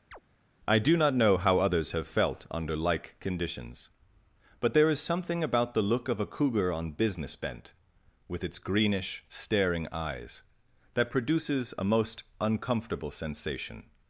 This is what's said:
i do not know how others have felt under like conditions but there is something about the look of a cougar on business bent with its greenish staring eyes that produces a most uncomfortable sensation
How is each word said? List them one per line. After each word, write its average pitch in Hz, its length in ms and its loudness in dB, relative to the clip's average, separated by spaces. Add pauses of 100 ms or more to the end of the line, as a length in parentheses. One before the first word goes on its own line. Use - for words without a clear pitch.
(680)
i 110 120 4
do 151 180 4
not 151 160 4
know 110 240 6
how 92 220 4
others 87 360 2
have 80 140 -2
felt 80 440 -2
under 80 260 -4
like 82 420 -2
conditions 82 680 -6 (720)
but 160 160 0
there 156 160 6
is 147 80 2
something 170 440 -2
about 120 300 0
the - 80 2
look 120 260 2
of 110 120 -2
a 101 80 -2
cougar 110 440 0
on 82 200 -4
business 82 440 -2
bent 64 380 -10 (540)
with 87 160 -6
its 87 160 -6
greenish 101 680 0
staring 90 640 0
eyes 71 520 -8 (500)
that 120 160 2
produces 135 680 0
a 95 40 -2
most 110 420 0 (140)
uncomfortable 107 720 -2
sensation 71 760 -6 (240)